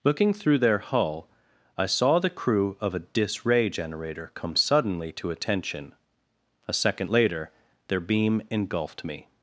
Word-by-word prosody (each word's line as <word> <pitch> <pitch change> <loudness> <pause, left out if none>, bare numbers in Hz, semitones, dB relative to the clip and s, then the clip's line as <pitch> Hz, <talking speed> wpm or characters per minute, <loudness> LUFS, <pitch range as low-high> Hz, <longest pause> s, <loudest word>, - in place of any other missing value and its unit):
Looking 175 +9 +3
through 150 -8 +2
their 115 -4 +4
hull, 80 -3 -2 0.5
I - - +1
saw 140 +7 +4
the 185 +1 +1
crew 100 - 0
of 100 -3 -2
a 90 - -3
dis 105 +4 -2
ray 120 -2 +4
generator 80 -2 -8
come 85 -2 -8
suddenly 95 - +3
to 85 - -5
attention. 95 +2 -4 0.7
A - - -6
second - - +1
later 85 -9 +2 0.4
their 95 -1 -1
beam 110 +3 +1
engulfed 105 -3 -4
me. - - -9
105 Hz, 155 wpm, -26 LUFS, 85-120 Hz, 0.7 s, their